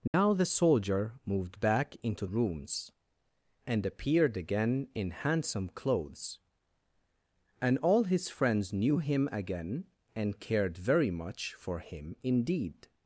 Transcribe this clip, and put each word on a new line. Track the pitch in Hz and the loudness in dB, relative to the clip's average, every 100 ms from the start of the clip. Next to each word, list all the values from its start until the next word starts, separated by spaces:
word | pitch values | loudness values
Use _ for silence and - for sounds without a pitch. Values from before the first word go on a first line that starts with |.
Now | - 180 208 | 2 2 4
the | 196 185 | 4 2
Soldier | - 170 127 98 95 110 120 - | 4 6 6 4 0 -2 -6 -2
moved | 98 90 - | -2 -2 0
back | 110 110 147 - | 2 2 0 -4
into | 113 101 92 | -4 -4 -2
rooms, | 107 110 78 69 - - _ _ _ _ _ _ _ - | 0 0 -2 -6 -8 -10 _ _ _ _ _ _ _ -2
and | 113 95 | 0 -2
appeared | - 135 160 147 104 | -4 0 4 2 0
again | 82 101 110 131 135 | -2 0 2 0 -2
in | - 92 | -4 -4
handsome | - 139 165 - 104 92 | -2 -2 0 -2 -4 -6
clothes; | - 135 110 71 - - - _ _ _ _ _ _ _ _ _ _ _ _ | -4 0 0 -2 -10 -14 -16 _ _ _ _ _ _ _ _ _ _ _ _
and | 123 131 | 0 2
all | 165 220 | 4 2
his | 196 143 - | 2 0 -2
friends | - 131 107 98 | 0 2 2 0
knew | 98 117 156 | 0 2 2
him | 143 139 139 | 0 0 0
again, | 107 95 87 82 135 - _ _ 113 | -2 -4 -6 -4 -6 -8 _ _ -4
and | 104 101 | -4 -4
cared | - 110 95 85 | -2 0 0 -2
very | 92 160 127 | 0 2 2
much | 85 85 - - | -2 -8 -8 -12
for | - - 85 | -10 -8 -8
him | - 80 76 - | -8 -12 -12 -6
indeed. | 127 127 120 180 92 - - _ | 0 0 2 -2 -4 -8 -20 _